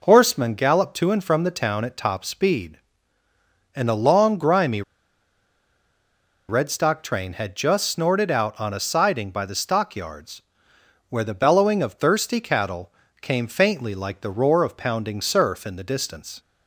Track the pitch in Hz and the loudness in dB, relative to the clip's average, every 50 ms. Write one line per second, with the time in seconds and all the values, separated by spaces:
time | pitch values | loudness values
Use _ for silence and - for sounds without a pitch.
0 | - - 208 240 240 - - - 123 117 110 101 131 135 156 180 190 - - - | 8 8 8 8 8 6 0 -2 -2 -2 0 0 2 2 4 2 2 -2 -4 -2
1 | 170 180 214 208 180 - 160 156 170 180 175 - 127 107 104 107 113 123 - - | 0 0 0 -2 0 0 0 0 0 -2 -4 -2 -4 -2 -2 -2 -4 -6 -8 -4
2 | - 107 95 95 - - - _ 196 196 170 117 87 80 78 _ _ _ _ _ | -2 -2 -2 -2 -8 -12 -4 _ 0 0 0 0 -4 -8 -16 _ _ _ _ _
3 | _ _ _ _ _ _ _ _ _ _ _ _ _ _ _ 139 123 117 110 107 | _ _ _ _ _ _ _ _ _ _ _ _ _ _ _ -4 -2 0 0 2
4 | 110 135 170 202 214 220 214 175 151 151 175 190 180 135 113 104 101 _ _ _ | 4 4 6 6 4 2 0 0 2 2 2 2 2 0 -2 -4 -6 _ _ _
5 | _ _ _ _ _ _ _ _ _ _ _ _ _ _ _ _ _ _ _ _ | _ _ _ _ _ _ _ _ _ _ _ _ _ _ _ _ _ _ _ _
6 | _ _ _ _ _ _ _ _ _ - 107 127 151 147 - - 170 156 156 156 | _ _ _ _ _ _ _ _ _ -2 0 0 0 0 -2 0 0 0 0 -2
7 | - - 127 98 92 92 92 - 110 98 95 - - 147 190 202 - - - - | -4 -4 -4 -4 -4 -6 -6 -8 -8 -8 -6 -2 0 0 0 0 0 -4 -4 -2
8 | 165 170 185 196 214 180 147 117 110 107 - - 110 107 98 98 - - - 160 | 0 0 0 0 0 0 0 0 0 -2 -4 -6 -6 -6 -4 -6 -6 -2 0 2
9 | 180 208 180 127 104 98 92 104 98 95 98 - - - 185 202 208 - - 104 | 2 2 0 -2 -6 -6 -6 -6 -6 -6 -6 -8 -4 -2 -2 -2 -2 -4 -8 -10
10 | 87 80 78 76 78 - - - _ _ _ _ _ _ _ _ _ _ _ _ | -10 -10 -12 -14 -18 -20 -20 -20 _ _ _ _ _ _ _ _ _ _ _ _
11 | _ _ - 117 110 110 104 92 131 143 170 196 202 208 214 202 147 113 - _ | _ _ -4 -4 -4 -4 -2 2 4 4 6 6 4 2 2 0 -2 -4 -2 _
12 | - 151 196 220 - - 240 233 226 - 147 113 101 92 90 87 90 _ _ _ | 0 2 2 0 -2 -4 -4 -6 -2 0 0 0 0 -2 -6 -10 -12 _ _ _
13 | _ _ _ _ - - 135 123 117 - - - 190 208 208 139 120 110 101 92 | _ _ _ _ -6 -4 -2 -2 -2 -4 0 2 2 2 2 -4 -6 -8 -6 -4
14 | 95 98 101 _ - 107 95 110 131 143 160 175 165 127 - - - 123 113 113 | -6 -6 -6 _ -10 -8 -2 0 2 4 4 2 2 -2 -4 -4 -4 -2 -2 -2
15 | 107 110 104 104 - - - 202 165 104 90 - - 107 92 92 95 98 131 135 | -4 -6 -6 -6 -6 0 2 2 2 2 -2 -6 -10 -12 -10 -10 -6 -6 -6 -6
16 | - - - 76 - - - - _ _ _ _ _ | -6 -8 -10 -16 -16 -18 -18 -18 _ _ _ _ _